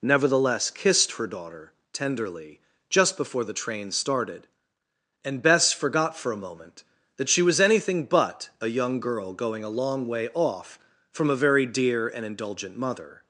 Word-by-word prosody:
Nevertheless 135 -2 +3
kissed 190 -1 +4
her 115 - -5
daughter 85 -4 -14 0.2
tenderly, 110 - -6 0.3
just 190 0 +4
before 125 -7 -4
the 110 - -9
train 105 -4 -6
started, - - -2 0.8
and 135 -2 -6
Bess 170 +1 +7
forgot 155 +2 -1
for 130 -6 -4
a 105 - -7
moment 85 -3 -15 0.3
that 135 0 -4
she 175 - +6
was 175 +1 +4
anything 195 -4 +4
but 115 - 0
a 110 - -4
young 125 +1 -2
girl 110 -6 -5
going 110 +1 -5
a 105 - -8
long 130 +2 -3
way 115 -1 -4
off 170 - -3 0.3
from 155 -3 -1
a 140 - +2
very 140 -1 +4
dear 120 -2 0
and 120 -2 -8
indulgent 105 -2 -9
mother. 125 -1 -7
125 Hz, 165 wpm, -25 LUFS, 110-150 Hz, 0.8 s, Bess